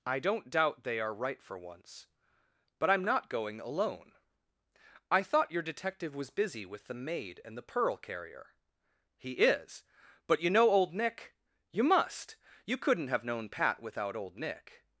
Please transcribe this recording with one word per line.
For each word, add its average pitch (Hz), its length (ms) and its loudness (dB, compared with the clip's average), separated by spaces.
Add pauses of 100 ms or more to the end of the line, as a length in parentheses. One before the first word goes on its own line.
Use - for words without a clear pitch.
"I 131 140 0
don't 185 300 0
doubt 156 340 2
'they' 117 160 -2
are 110 140 0
right 123 280 -4
for - 160 -10
once! 87 500 -14 (720)
But 160 100 4
I'm 190 160 4
not 185 240 0
going 110 320 -2
alone." 127 540 -4 (960)
"I 185 100 6
thought 302 300 2
your 170 100 0
detective 160 540 -6
was 139 140 -4
busy 135 360 -2
with 98 220 -12
the 123 60 -8
maid 123 520 -6
and 113 120 -12
the 120 40 -10
pearl 175 360 0
carrier." 85 540 -12 (680)
"He 127 160 -8
is. 131 500 2 (420)
But 156 160 2
you 170 80 2
know 226 200 6
Old 190 240 4
Nick? 226 420 -6 (360)
You 196 120 0
must! - 540 2 (280)
You 233 120 -2
couldn't 160 320 2
have 123 140 2
known 117 260 -4
Pat 139 320 0
without 107 340 -4
Old 95 220 -8
Nick." 113 460 -10 (160)